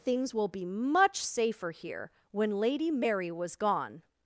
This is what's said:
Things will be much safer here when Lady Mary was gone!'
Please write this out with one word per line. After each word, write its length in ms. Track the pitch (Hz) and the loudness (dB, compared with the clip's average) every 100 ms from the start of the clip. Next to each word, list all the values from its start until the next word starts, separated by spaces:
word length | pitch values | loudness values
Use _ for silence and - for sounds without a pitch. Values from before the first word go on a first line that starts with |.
Things 300 | - 247 262 | 2 0 0
will 140 | 220 208 | 0 -2
be 180 | 196 | -2
much 580 | 180 196 262 330 392 - | -6 -2 2 4 4 2
safer 480 | - - 226 214 175 | -4 0 0 0 -8
here 400 | 165 165 90 104 _ _ | -8 -10 -10 -12 _ _
when 280 | 202 214 202 | -2 0 2
Lady 320 | 226 285 320 | 0 2 0
Mary 400 | 285 233 202 175 | 2 2 2 -2
was 240 | 170 175 | -4 -6
gone!' 480 | - 214 180 123 120 _ _ | 0 2 2 -2 -10 _ _